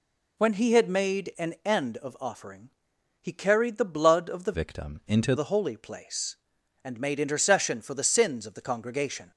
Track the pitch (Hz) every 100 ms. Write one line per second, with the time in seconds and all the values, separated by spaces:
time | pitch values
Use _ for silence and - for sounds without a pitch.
0 | _ _ _ _ 220 196 240 233 180 190
1 | 196 196 180 - 165 170 202 214 127 113
2 | 131 117 131 104 101 95 117 _ _ _
3 | _ _ - 160 185 214 240 220 208 151
4 | 160 165 170 180 185 87 78 - 73 76
5 | - 110 113 131 143 208 175 107 - 95
6 | - - - - _ _ _ _ 131 117
7 | 143 143 147 147 - 185 - 123 - 135
8 | 156 - 220 123 107 - - 120 117 127
9 | 139 - 98